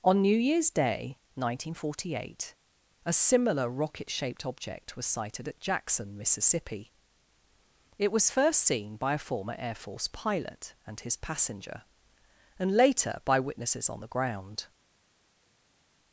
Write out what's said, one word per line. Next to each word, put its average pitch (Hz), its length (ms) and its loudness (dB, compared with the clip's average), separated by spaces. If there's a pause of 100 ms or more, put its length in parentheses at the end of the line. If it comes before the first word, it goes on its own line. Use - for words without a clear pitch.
On 185 160 6
New 202 180 6
Year's 302 340 2
Day, 127 440 0 (220)
nineteen 131 380 -4
forty 156 360 -6
eight, - 440 -8 (500)
a - 80 2
similar 196 560 4
rocket 139 400 -4
shaped - 380 -6
object - 480 -10
was 123 100 -8
sighted 110 420 -4
at - 140 -12
Jackson, 104 560 -2
Mississippi. - 720 0 (1080)
It 202 120 2
was 208 200 4
first 302 340 4
seen 107 300 -2
by 131 180 -2
a 147 60 -2
former 110 400 -6
Air 117 160 -6
Force - 360 -8
pilot - 640 -6 (140)
and 107 120 -12
his - 180 -4
passenger, - 680 -2 (760)
and 190 180 0
later 262 500 4
by 135 140 4
witnesses 127 520 -2
on - 100 -10
the 113 80 -14
ground. 107 600 -4 (1400)